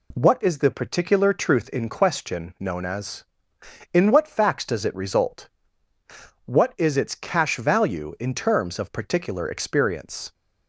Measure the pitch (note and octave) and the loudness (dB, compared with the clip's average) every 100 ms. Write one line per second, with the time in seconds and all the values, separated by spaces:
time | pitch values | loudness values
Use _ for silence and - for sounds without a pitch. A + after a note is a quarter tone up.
0 | _ - D3+ B3+ F#3+ D3 C#3 - A#2+ - | _ 2 4 4 0 2 0 0 -4 -4
1 | F3 G3 G3 F#3+ - C3 - C3 A2+ - | 2 4 4 2 2 2 2 -6 -6 2
2 | F#3 - - F2 E2+ - G2 F2+ F2+ G2 | 0 0 -6 -8 -8 -6 -6 -4 -4 -6
3 | G#2 - _ _ _ _ - - - F3 | -8 -14 _ _ _ _ -20 -20 0 4
4 | G3+ C4 D#4 - G#3 C#3 - A2+ G2+ F#2 | 6 4 2 0 0 0 -4 -2 -2 -4
5 | F#2+ A2 F#2+ - - _ _ _ _ _ | 0 0 0 -4 -20 _ _ _ _ _
6 | _ - - _ - B2+ B3 - D#3+ C#3 | _ -20 -20 _ 0 2 2 0 0 2
7 | A#2 - - F3 D3+ - A#2 G#3 F#3+ E2+ | -2 -6 -4 -2 0 0 0 2 0 -2
8 | D2+ - B2+ B2+ A3 G3 F2+ - G2 - | -6 -6 -6 -2 0 0 -2 -6 -6 -6
9 | A2 F3 F3 F2+ E2 - - D3 A#2 E2 | -2 -4 -2 -4 -4 -6 -2 0 0 -2
10 | - - - _ _ _ | -8 -14 -14 _ _ _